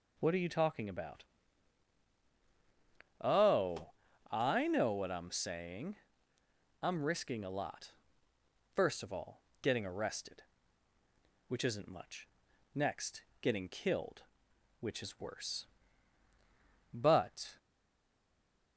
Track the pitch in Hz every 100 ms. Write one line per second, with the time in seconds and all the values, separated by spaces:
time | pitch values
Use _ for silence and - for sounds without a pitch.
0 | _ _ 156 185 175 - 160 - 104 95
1 | 80 - - _ _ _ _ _ _ _
2 | _ _ _ _ _ _ _ _ _ _
3 | - _ 120 175 208 131 92 80 82 _
4 | _ _ - 110 123 202 320 311 123 101
5 | 92 90 87 - 101 85 85 92 165 214
6 | _ _ _ _ _ _ _ _ 160 175
7 | 147 170 - 117 95 95 90 - - -
8 | _ _ _ _ _ _ _ - 175 -
9 | 101 98 - - _ _ 143 123 95 92
10 | 107 - - - - _ _ _ _ _
11 | _ _ _ _ _ 127 127 101 - 92
12 | - - - _ _ _ _ 139 143 -
13 | - - _ _ 131 104 92 - 196 117
14 | - - - _ _ _ _ _ 113 -
15 | - - - - - - - _ _ _
16 | _ _ _ _ _ _ _ _ _ 120
17 | 143 151 95 - - - _ _ _ _
18 | _ _ _ _ _ _ _